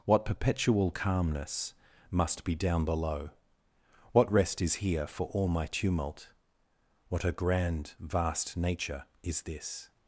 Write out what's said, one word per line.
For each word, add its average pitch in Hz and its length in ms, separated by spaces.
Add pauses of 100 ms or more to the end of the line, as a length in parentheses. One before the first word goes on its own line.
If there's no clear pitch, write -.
What 104 200
perpetual 104 640
calmness 85 800 (360)
must 87 340
be 85 120
down 85 300
below! 78 440 (800)
What 113 200
rest 98 300
is 85 140
here 80 320
for - 220
all 98 200
my 82 180
tumult! 80 680 (760)
What 87 160
a 87 60
grand, 87 680
vast 82 580
nature 85 480 (180)
is 85 200
this!" - 460 (180)